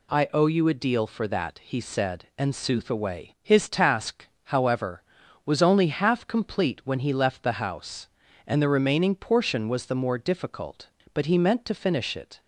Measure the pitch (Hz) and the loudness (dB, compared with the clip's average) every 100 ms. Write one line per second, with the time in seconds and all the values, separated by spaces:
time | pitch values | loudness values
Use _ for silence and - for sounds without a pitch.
0 | _ 147 143 151 151 165 160 135 135 120 | _ -2 0 2 2 2 0 0 0 0
1 | 110 - 107 98 82 - - 127 - - | -2 -4 -2 -2 -4 -10 -8 -8 -4 -4
2 | 98 90 - - 139 - - 117 - 110 | -4 -6 -14 -4 -4 -2 -2 -2 -2 -4
3 | 104 87 - _ - 208 - - 160 120 | -4 -6 -12 _ 4 4 4 0 2 2
4 | - - - _ - 139 127 120 98 87 | -6 -14 -20 _ -2 0 2 0 -4 -10
5 | _ _ - _ - 147 175 196 175 - | _ _ -20 _ -4 2 4 6 2 2
6 | 208 240 - 226 - - 156 - 131 131 | 0 0 -2 -4 -4 -2 -2 -2 -4 -2
7 | 143 131 131 - 120 104 104 80 - - | -2 0 0 0 -4 -2 -6 -6 -12 -16
8 | - _ _ _ - 147 147 143 135 151 | -18 _ _ _ -2 0 4 2 4 2
9 | 185 190 - 233 - 123 110 123 - 127 | 2 0 0 0 2 -2 -2 -4 -2 -2
10 | 127 123 175 180 131 - 80 - - _ | -2 -2 -2 -4 -4 -8 -10 -12 -20 _
11 | _ - 143 175 175 240 - 214 190 151 | _ -4 0 2 4 0 -4 -4 -2 -2
12 | - - - - | -4 -10 -12 -20